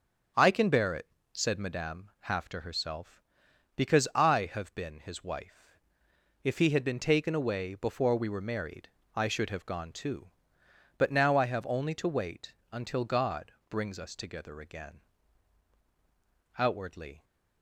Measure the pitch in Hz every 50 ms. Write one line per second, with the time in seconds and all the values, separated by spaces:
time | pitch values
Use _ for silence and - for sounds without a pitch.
0 | _ _ _ _ _ _ _ 127 139 185 196 - 220 196 143 120 107 95 85 73
1 | - _ _ _ _ _ _ - - 117 104 98 101 92 85 87 82 80 80 87
2 | 98 101 _ _ - - 101 90 - - - 90 80 90 82 - - 80 78 80
3 | 87 - - _ _ _ _ _ _ _ _ _ _ _ _ - 135 - 165 147
4 | 131 - - 127 151 165 147 117 98 85 - 107 95 - _ - 90 80 76 76
5 | - 101 85 - - 92 80 71 67 - _ - - _ _ _ _ _ _ _
6 | _ _ _ _ _ _ _ _ _ 139 - - 170 156 147 147 120 135 123 120
7 | - 160 156 156 151 165 160 156 135 117 104 95 92 92 98 98 - 113 - -
8 | 135 123 120 117 117 107 101 98 95 113 120 107 85 76 - - - - _ _
9 | _ _ _ 110 110 107 - - 110 - 101 90 - - 92 85 82 82 - -
10 | - 147 120 73 - - _ _ _ _ _ _ _ _ - - _ _ _ _
11 | - - 139 139 139 143 143 139 127 120 127 117 - - 123 127 139 156 160 -
12 | - 175 147 127 98 87 - - - - _ _ _ _ - 120 123 - - 127
13 | 123 117 127 123 131 113 85 76 - - _ _ _ _ 113 107 107 104 95 90
14 | 85 - - - - 87 - 80 - 80 73 76 78 76 - 80 76 73 78 73
15 | _ _ _ _ _ _ _ _ _ _ _ _ _ _ _ _ _ _ _ _
16 | _ _ _ _ _ _ _ _ _ _ _ - 123 123 90 101 95 90 - 87
17 | 80 71 71 76 _ _ _ _ _ _ _ _